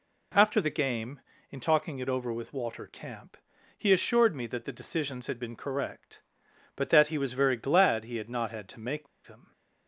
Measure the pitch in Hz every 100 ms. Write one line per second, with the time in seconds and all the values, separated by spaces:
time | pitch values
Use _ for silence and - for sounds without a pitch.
0 | _ _ _ 190 208 220 151 156 135 117
1 | 113 143 _ _ _ 139 - 156 170 135
2 | 127 127 123 117 117 139 120 - 104 -
3 | 143 107 - - _ _ _ _ 208 190
4 | - 240 226 151 117 120 - 120 - 165
5 | 139 127 135 120 120 117 147 135 110 -
6 | _ - _ _ _ _ _ - 139 156
7 | 147 151 135 127 139 120 135 170 180 113
8 | 113 117 104 123 117 110 98 - 113 147
9 | _ _ - 110 - _ _ _